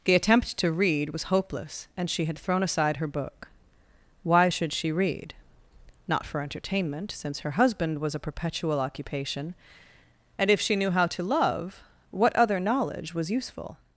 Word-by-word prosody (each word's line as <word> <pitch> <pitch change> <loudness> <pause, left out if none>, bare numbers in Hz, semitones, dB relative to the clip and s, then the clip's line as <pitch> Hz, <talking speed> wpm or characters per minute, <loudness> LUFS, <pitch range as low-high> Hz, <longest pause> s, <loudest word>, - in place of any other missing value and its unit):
The 185 - +7
attempt 225 +6 +4
to 175 -3 +2
read 155 -4 +1
was 160 -2 -4
hopeless, 190 -5 -2
and 175 -2 -3
she 165 - 0
had 160 -1 -4
thrown 185 0 0
aside 150 -4 +1
her 160 0 -3
book. 145 -2 -8 0.7
Why 175 +2 +6
should 165 -3 -1
she 160 0 -1
read? 180 -2 -2 0.7
Not - - 0
for 150 - -5
entertainment, 170 +4 -4
since 145 -1 -7
her 150 - -5
husband 180 - +2
was 155 -1 -3
a 150 - -5
perpetual 155 0 -3
occupation; 140 +4 -5 0.8
and 195 +1 +2
if 205 - +7
she 215 - +2
knew 195 -1 +1
how 180 -1 +4
to 175 +1 -5
love, 195 - 0 0.3
what 225 +5 +3
other 210 -5 +4
knowledge 205 -6 -2
was 165 +3 -3
useful? 255 +2 -5
170 Hz, 170 wpm, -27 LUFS, 150-195 Hz, 0.8 s, The